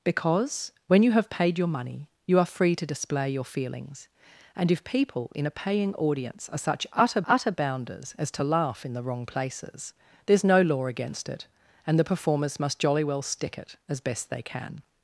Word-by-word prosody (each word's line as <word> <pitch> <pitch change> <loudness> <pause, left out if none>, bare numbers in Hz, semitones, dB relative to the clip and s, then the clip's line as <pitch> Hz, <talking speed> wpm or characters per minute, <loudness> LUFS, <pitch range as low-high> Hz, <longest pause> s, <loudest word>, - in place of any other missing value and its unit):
Because, 175 - 0 0.2
when 190 +3 +8
you 245 - +6
have 225 -1 +3
paid 175 -1 +1
your 180 - +2
money, 140 -1 -6 0.2
you 185 0 +6
are 180 - +5
free 175 0 +2
to 165 - -6
display 140 -1 -3
your 135 -1 -3
feelings; 135 +1 -8 0.5
and 180 -3 +2
if 175 - +1
people 250 - -2
in 145 - -2
a 150 - -3
paying 200 +2 -1
audience 145 -8 -3
are 150 - -6
such 150 +1 -2
utter 230 -1 +4
utter 245 -1 +3
bounders 135 - -5
as 150 -2 -3
to 145 - -3
laugh 155 -3 0
in 125 - -8
the 120 - -6
wrong 120 -1 -6
places, 130 +2 -7 0.3
there's 205 -1 +6
no 185 -1 +8
law 145 -7 +1
against 125 -2 -6
it, - - -9 0.4
and 160 +1 +2
the 165 - +6
performers 150 -5 -1
must 145 -2 -1
jolly 150 -1 +3
well 140 -2 -2
stick - - -5
it - - -14
as 145 -2 -4
best 125 -5 -5
they - - -6
can. - - -10
155 Hz, 200 wpm, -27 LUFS, 135-185 Hz, 0.5 s, when